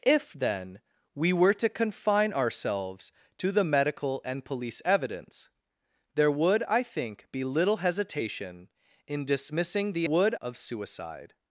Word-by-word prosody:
If, 290 -4 +4
then, 100 - -3 0.3
we 160 +5 +2
were 180 +3 +6
to 225 +2 +2
confine 210 -1 +1
ourselves 100 -7 -2 0.3
to 185 - 0
the 205 0 +4
medical 140 -3 +1
and 130 +1 -5
police 125 -3 -6
evidence, 200 - -1 0.7
there 150 0 +5
would, 180 +10 +3
I 240 - +2
think, 115 - -7
be 130 0 -4
little 165 +11 +2
hesitation 145 - -3 0.4
in 145 -1 -4
dismissing 170 +9 0
the 165 -1 0
would 180 +8 +3
of 125 0 -7
suicide. 105 -9 -4
150 Hz, 135 wpm, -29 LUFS, 125-200 Hz, 0.7 s, were